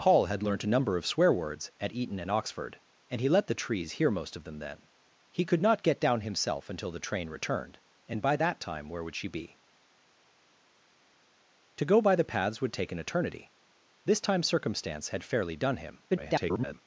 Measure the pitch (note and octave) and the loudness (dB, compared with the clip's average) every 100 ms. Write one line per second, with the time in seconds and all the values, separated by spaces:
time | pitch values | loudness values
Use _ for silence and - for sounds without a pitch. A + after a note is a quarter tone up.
0 | F#3+ D#3+ F2+ G2+ G#2 G2+ G#2 A#2+ A#2+ F2+ | 6 6 4 0 0 0 2 2 2 0
1 | - - F3+ G#2 D#2 D2+ - _ G2+ B2 | -2 2 4 4 -2 -8 -12 _ -6 -4
2 | B2 G2 F2 G#2+ - - B1+ - _ _ | -6 -4 -2 -2 -2 -8 -10 -12 _ _
3 | _ A#2+ C3 F3+ - - - G#2 E2 - | _ -2 4 2 2 -4 -2 -2 -4 0
4 | D#3 F#2+ D2+ F2 E2 D2+ D2 C#2+ _ _ | 2 2 -4 -10 -10 -10 -10 -12 _ _
5 | _ _ _ - F3 E3+ G3+ A3 E3+ C#3+ | _ _ _ -4 0 4 4 4 2 2
6 | C#3 A#2+ G#2+ F#2+ - D2 - F2+ G2 E2 | 2 2 0 -2 -2 -4 -6 -6 -6 -6
7 | - G2 E2 D#2 - A#2 - - _ _ | -4 -4 -4 -6 -4 -4 -4 -16 _ _
8 | - A2 C3+ C#3+ E3 E3 - D#2 D2+ E2+ | -8 -2 0 2 0 -2 -8 -8 -6 -6
9 | E2 - G2 E2 E2+ - _ _ _ _ | -6 -6 -6 -8 -10 -18 _ _ _ _
10 | _ _ _ _ _ _ _ _ _ _ | _ _ _ _ _ _ _ _ _ _
11 | _ _ _ _ _ _ _ - D3 G#3+ | _ _ _ _ _ _ _ -4 4 6
12 | G#3 F3+ D#3 G#2+ G2 A2+ B2+ - F#2 E2+ | 8 4 4 2 0 0 -4 -2 -4 -4
13 | D#2+ F3 C#3+ - - _ _ _ _ _ | -2 -2 -2 -4 -18 _ _ _ _ _
14 | - G#3 - F#3+ E3 E3 B2 G2+ F2+ D2+ | 0 0 2 0 2 0 0 -4 -6 -8
15 | - G2 - B2 F2 D#2+ C3 B2 D#2 - | -6 -6 -2 -2 0 -2 -2 -2 -8 -14
16 | _ F3+ - D3+ F2 G2 B2 - | _ -4 0 0 0 0 -2 -4